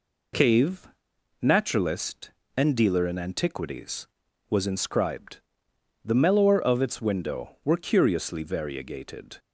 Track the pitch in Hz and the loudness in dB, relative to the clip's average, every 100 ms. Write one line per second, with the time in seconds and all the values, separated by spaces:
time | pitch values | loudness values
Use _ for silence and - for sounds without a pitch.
0 | _ _ _ - 131 113 151 185 - _ | _ _ _ 2 4 6 2 -2 -16 _
1 | _ _ _ _ 123 185 208 110 85 87 | _ _ _ _ 2 2 2 0 0 -2
2 | - - - _ _ - 151 123 107 90 | -6 -10 -20 _ _ 0 0 4 2 4
3 | 87 90 87 - 175 - 78 65 - - | 0 -4 -6 -4 -4 -4 -8 -8 -10 -12
4 | - _ _ _ _ 104 98 95 - 117 | -14 _ _ _ _ -2 0 -4 -2 -2
5 | 87 69 - - _ _ _ _ _ _ | -2 -4 -14 -20 _ _ _ _ _ _
6 | 110 117 165 208 202 202 - 123 131 - | -2 2 4 4 4 4 2 0 -2 -2
7 | 107 95 80 67 62 _ 139 170 - 208 | -2 -2 -2 -6 -8 _ -2 -2 2 4
8 | 135 82 - 82 80 85 76 67 65 71 | 4 2 -4 -8 -4 -4 -4 -8 -8 -10
9 | 65 58 50 - _ | -10 -14 -16 -20 _